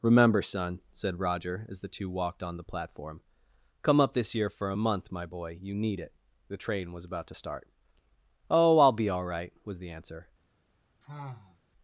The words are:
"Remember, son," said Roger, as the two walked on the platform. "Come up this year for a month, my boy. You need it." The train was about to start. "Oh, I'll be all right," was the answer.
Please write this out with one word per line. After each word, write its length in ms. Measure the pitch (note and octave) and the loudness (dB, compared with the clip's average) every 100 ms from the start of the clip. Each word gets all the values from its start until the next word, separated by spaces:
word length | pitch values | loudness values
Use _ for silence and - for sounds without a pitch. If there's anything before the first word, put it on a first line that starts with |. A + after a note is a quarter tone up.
"Remember, 400 | A2+ A#2+ A#2 G#2 | 8 8 8 4
son," 400 | - G2 F2+ F2+ _ | 0 -4 -4 -6 _
said 280 | - G2 F2 | -6 -4 -2
Roger, 480 | F#2 F2 F2+ F#2 A2 | -2 -2 -4 -6 -8
as 120 | G2 | -12
the 60 | F#2+ | -12
two 220 | - F#2+ | -8 -6
walked 320 | F#2 F2 - | -2 -4 -4
on 160 | F2+ E2+ | -8 -8
the 60 | |
platform. 580 | - F2+ E2 - D2+ D#2 _ _ _ _ _ _ | -8 -8 -8 -10 -12 -12 _ _ _ _ _ _
"Come 180 | - D3 | 2 4
up 140 | C3+ | 4
this 180 | B2+ A2 | 2 -2
year 160 | A2+ G#2 | 0 -2
for 220 | - G2 | -2 -4
a 60 | G2 | 0
month, 360 | A2 G2 - | 0 0 -4
my 140 | F2 E2+ | -8 -8
boy. 320 | F2 E2 F2+ | -8 -10 -10
You 140 | G2 | -8
need 260 | G2+ A2 F#2 | -2 -2 -4
it." 140 | - _ _ _ _ | -8 _ _ _ _
The 80 | |
train 380 | G2 - G2+ F2 | -10 -4 -4 -6
was 120 | F2 | -10
about 220 | F2 F2 - | -8 -10 -10
to 60 | |
start. 340 | - E2 D2 _ _ _ _ _ _ _ _ _ | -12 -10 -10 _ _ _ _ _ _ _ _ _
"Oh, 260 | E3 E3+ D#3+ | 4 6 8
I'll 160 | C#3 | 8
be 160 | A2 G#2 | 6 0
all 160 | F2+ | 0
right," 300 | F2+ E2+ F2 _ | -4 -6 -8 _
was 140 | - F2+ | -10 -10
the 100 | F2+ | -10
answer. 400 | D#2+ - E2 - _ _ _ _ _ _ _ - D3 C#3 A2+ G2 F2 _ _ | -12 -12 -16 -16 _ _ _ _ _ _ _ -18 -14 -12 -14 -20 _ _ _